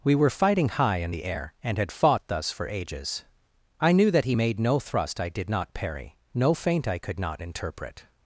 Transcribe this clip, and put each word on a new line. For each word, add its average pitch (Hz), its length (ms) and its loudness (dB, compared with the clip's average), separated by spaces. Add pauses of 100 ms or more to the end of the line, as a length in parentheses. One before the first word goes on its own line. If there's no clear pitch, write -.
We 143 120 4
were 143 140 4
fighting 190 400 2
high 110 280 0
in 85 160 -2
the 85 140 -6
air, 78 280 -6 (100)
and 110 160 -2
had 101 140 -2
fought 143 340 4
thus 78 240 -4
for - 180 -8
ages. 78 560 -8 (560)
I 170 120 4
knew 202 180 6
that 165 140 4
he 123 100 0
made 113 260 2
no 120 200 2
thrust 92 420 -2
I 87 80 -2
did 87 220 -6
not 98 240 -4
parry, 71 420 -8 (160)
no 131 220 2
feint 170 340 -2
I 90 100 -2
could 87 200 -6
not 82 220 -6
interpret. - 640 -10 (200)